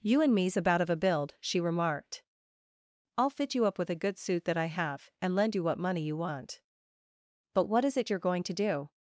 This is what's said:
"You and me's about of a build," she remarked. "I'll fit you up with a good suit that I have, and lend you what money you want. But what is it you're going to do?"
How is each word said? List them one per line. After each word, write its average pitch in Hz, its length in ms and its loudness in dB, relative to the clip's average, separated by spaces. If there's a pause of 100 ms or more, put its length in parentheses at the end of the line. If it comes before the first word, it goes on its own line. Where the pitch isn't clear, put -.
"You 240 180 4
and 285 140 4
me's 185 220 2
about 175 240 2
of 175 80 0
a 170 60 2
build," 160 440 0
she - 200 -2
remarked. 170 640 -2 (920)
"I'll 262 120 2
fit 277 260 -4
you 240 100 4
up 196 140 0
with 180 100 -2
a 180 60 0
good 190 220 -2
suit - 280 -2
that 170 120 0
I 165 80 0
have, 160 460 -6 (100)
and 185 140 0
lend 208 200 2
you 185 80 0
what 160 160 0
money 175 220 -2
you 151 140 -2
want. 156 460 -8 (920)
But 185 120 4
what 226 200 2
is 277 120 0
it 247 120 -2
you're 196 100 0
going 180 240 0
to 185 100 -6
do?" 170 380 -2 (180)